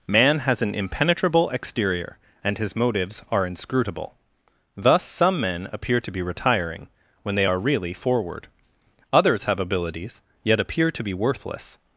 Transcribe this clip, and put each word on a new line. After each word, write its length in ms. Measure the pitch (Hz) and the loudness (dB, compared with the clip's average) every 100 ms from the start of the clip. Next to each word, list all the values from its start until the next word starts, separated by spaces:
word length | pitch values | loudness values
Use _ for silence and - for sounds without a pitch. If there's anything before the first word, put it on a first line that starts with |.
| - | 4
Man 320 | 107 131 151 | 4 6 4
has 220 | 131 120 | 0 0
an 140 | 104 | 0
impenetrable 720 | 101 95 - 156 170 180 165 170 | -2 -6 0 0 2 2 2 2
exterior, 680 | 127 - - 101 87 - - _ _ | -4 -6 -2 0 0 -6 -14 _ _
and 140 | 101 98 | -4 -2
his 180 | 107 | -4
motives 480 | 113 123 101 92 - - | 0 0 0 -2 -6 -2
are 140 | 107 | 0
inscrutable. 720 | 90 90 - 131 120 82 - _ _ _ _ _ _ | 0 -4 -2 -2 -2 -6 -10 _ _ _ _ _ _
Thus 280 | - 110 170 | 2 4 4
some 380 | - - 175 185 | 0 2 2 2
men 280 | 95 87 98 | -2 -4 -6
appear 260 | - - 120 | -8 -2 -2
to 100 | - | -2
be 100 | 92 | -6
retiring 680 | 87 87 131 110 85 80 - _ _ _ | -6 0 0 2 -2 -8 -16 _ _ _
when 120 | 104 | -4
they 100 | 101 | 0
are 160 | 98 92 | 2 2
really 340 | 113 131 90 | 0 0 -2
forward. 540 | - 127 123 90 76 - _ _ _ _ _ _ | -4 -2 -2 -2 -10 -14 _ _ _ _ _ _
Others 320 | 147 180 147 | 4 4 2
have 160 | - 95 | 0 -2
abilities, 600 | 92 95 85 82 98 - _ _ | 0 0 -2 -6 -12 -14 _ _
yet 160 | 107 110 | 2 2
appear 320 | - - 165 | 2 0 0
to 120 | - | 0
be 100 | 104 | -6
worthless. 640 | 92 117 135 - - - - _ | 0 0 0 -6 -10 -12 -18 _